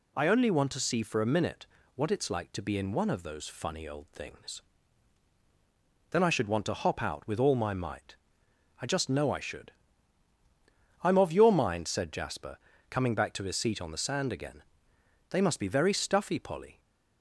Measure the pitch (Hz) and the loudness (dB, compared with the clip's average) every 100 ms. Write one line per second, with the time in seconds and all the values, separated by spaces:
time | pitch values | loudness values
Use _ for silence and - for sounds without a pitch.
0 | _ 131 151 233 240 156 139 131 - 117 | _ -2 2 4 4 4 2 -2 -2 -2
1 | 110 110 110 165 123 - - _ _ - | 0 0 2 2 0 -4 -20 _ _ -4
2 | 160 208 - 90 85 - 104 101 98 123 | -2 -2 -2 -4 -4 -6 -2 -2 0 -2
3 | 214 107 85 76 - - 80 80 78 73 | -2 -2 -6 -10 -12 -8 -8 -6 -10 -12
4 | 73 - 76 - - - _ _ _ _ | -14 -14 -14 -14 -16 -16 _ _ _ _
5 | _ _ _ _ _ _ _ _ _ _ | _ _ _ _ _ _ _ _ _ _
6 | _ 165 180 - 104 107 101 - 185 - | _ 2 2 2 0 0 0 -2 -2 0
7 | 110 73 - 107 139 131 107 95 82 67 | -4 -4 -4 2 4 4 0 -2 -6 -10
8 | - - _ _ _ _ _ _ 127 139 | -18 -20 _ _ _ _ _ _ -4 -2
9 | - 135 147 82 - - - _ _ _ | 0 2 2 -2 -6 -12 -16 _ _ _
10 | _ _ _ _ _ _ _ _ _ _ | _ _ _ _ _ _ _ _ _ _
11 | 170 185 185 175 226 180 110 85 82 - | 4 6 6 8 8 8 2 -2 -2 -4
12 | 85 - 78 - 69 67 _ _ _ - | -4 -6 -8 -8 -12 -14 _ _ _ -2
13 | 127 107 101 - 95 - 117 104 82 80 | 0 2 0 -2 -4 -2 -2 -2 -6 -6
14 | - 139 135 85 71 73 _ _ _ _ | -4 -2 -4 -6 -10 -14 _ _ _ _
15 | _ _ _ 175 196 - 98 131 180 - | _ _ _ 0 2 0 0 2 2 0
16 | - 196 - 160 - 69 67 - _ _ | 2 0 0 -6 -6 -12 -12 -20 _ _
17 | _ _ | _ _